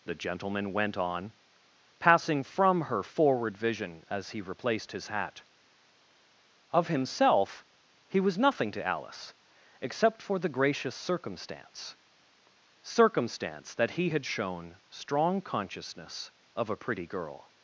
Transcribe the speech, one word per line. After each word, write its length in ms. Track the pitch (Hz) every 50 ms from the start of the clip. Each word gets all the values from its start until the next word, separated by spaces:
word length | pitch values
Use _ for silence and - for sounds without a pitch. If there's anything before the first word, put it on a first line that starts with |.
| _
The 100 | - 85
gentleman 580 | 78 - 90 87 90 98 98 101 101 101 98 92
went 240 | 104 104 104 98
on, 360 | 98 90 87 87 87 92 110 - _ _ _ _ _ _ _ _ _ _ _ _ _
passing 440 | - 175 170 165 - - 156 139 131
from 380 | - - - 196 190 185 175
her 220 | 147 120 123 101 92
forward 540 | - - - 160 143 131 120 117 110 98
vision 460 | 101 110 117 113 101 104 87 82 82 - -
as 220 | 101 101 92 -
he 100 | - 110
replaced 500 | 92 92 90 - - 123 113 104 - -
his 160 | - 98 -
hat. 360 | - 107 104 95 - - - - _ _ _ _ _ _ _ _ _ _ _ _ _ _ _ _ _ _ _ _ _ _ _ _ _
Of 160 | - 165 170
himself 800 | - 165 135 131 123 - - 269 262 147 104 98 - - - - _ _ _ _ _ _ _ _
he 120 | _ - 190
was 180 | 185 202 170
nothing 340 | 185 254 - - - 123 104
to 140 | 98 104 82
Alice, 480 | 92 87 76 65 52 - - - - - _ _ _ _ _ _ - _ -
except 420 | - 127 - - 220 226 220 -
for 180 | - - 202 185
the 100 | 160 175
gracious 460 | 127 127 135 143 143 - - 135 -
circumstance 1040 | - - - 180 170 - 113 92 82 - - 80 69 - - _ - - - - _ _ _ _ _ _ _ _ _ _ _ _ _ _ _ _ _ _
circumstance 920 | - - - 233 214 - 151 123 113 - - 107 85 76 73 73 - -
that 160 | - 117 113
he 180 | - 165 180 170
had 160 | 156 151 131
shown 520 | - - - 104 95 90 85 85 85 87 - _ _
strong 540 | - - - - 143 143 156 175 190 196
consciousness 880 | 180 - - 113 98 92 - 117 98 - - 90 82 - - - - - _ _ _ _ _
of 140 | - 117 104
a 60 | 101
pretty 300 | - - - 113 98 87
girl. 460 | 80 - 92 85 76 69 73 - - _ _